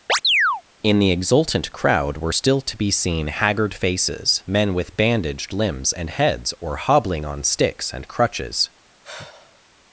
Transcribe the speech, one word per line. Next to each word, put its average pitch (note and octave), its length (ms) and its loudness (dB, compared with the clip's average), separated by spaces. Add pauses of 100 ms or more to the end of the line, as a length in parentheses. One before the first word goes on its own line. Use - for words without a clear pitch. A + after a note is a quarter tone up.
(840)
In G#2 140 4
the G2+ 140 4
exultant F#2 600 2
crowd D2 460 0
were D#2+ 160 -2
still C3+ 300 2
to - 160 -8
be G#2 120 0
seen E2 380 0
haggard G#2+ 460 0
faces, - 720 -2
men G2+ 260 2
with F2 220 -2
bandaged G#2 560 0
limbs F#2 400 -2
and E2 180 -4
heads D#2 520 -2
or D2+ 160 -4
hobbling G2 500 2
on C#2+ 160 -6
sticks - 500 -2
and C2 160 -10
crutches. - 640 -2 (1200)